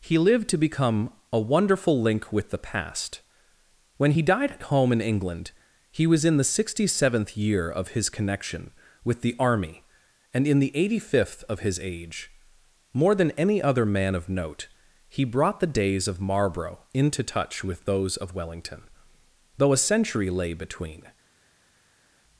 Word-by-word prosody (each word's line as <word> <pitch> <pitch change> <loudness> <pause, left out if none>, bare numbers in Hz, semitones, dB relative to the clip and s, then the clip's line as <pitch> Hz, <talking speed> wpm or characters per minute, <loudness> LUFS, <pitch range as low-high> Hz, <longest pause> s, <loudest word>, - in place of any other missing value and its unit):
He 165 - +1
lived 215 +7 +4
to 185 - +3
become 125 -8 0 0.2
a 115 - +2
wonderful 165 - +3
link 110 -1 -1
with 105 -1 -2
the - - -4
past. - - -6 0.8
When 145 +2 +4
he 160 +2 +3
died 275 - +3
at - - -15
home 130 -4 +4
in 115 - +2
England 95 -6 -3 0.4
he 160 - +1
was 165 -2 +5
in 165 -2 +5
the 135 - +3
sixty 215 -1 +1
seventh 120 - +1
year 105 -5 0
of 90 +1 -6
his 110 -4 0
connection 100 -1 -5 0.3
with 120 0 -2
the 120 0 -1
Army 115 -11 0 0.5
and 130 +3 +1
in 140 -1 +5
the 135 0 0
eighty 205 +8 +1
fifth - - -1
of - - -5
his 95 -3 -3
age. 85 -3 -10 0.6
More 170 +11 +4
than 185 -7 +3
any 195 +6 +2
other 130 -6 +2
man 95 -2 0
of 90 0 -6
note 90 -5 -6 0.4
he 140 - -1
brought 150 - +1
the 180 -8 -1
days 95 -3 +1
of 100 -2 -5
Marlborough 95 -2 -2
into 145 +3 +1
touch - - -4
with 95 -2 -8
those 95 -2 0
of 95 -2 -9
Wellington, 85 -1 -10 0.7
though 140 0 +5
a - - +4
century 135 - +2
lay 90 -2 -3
between. 80 0 -12
120 Hz, 165 wpm, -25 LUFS, 95-155 Hz, 0.8 s, was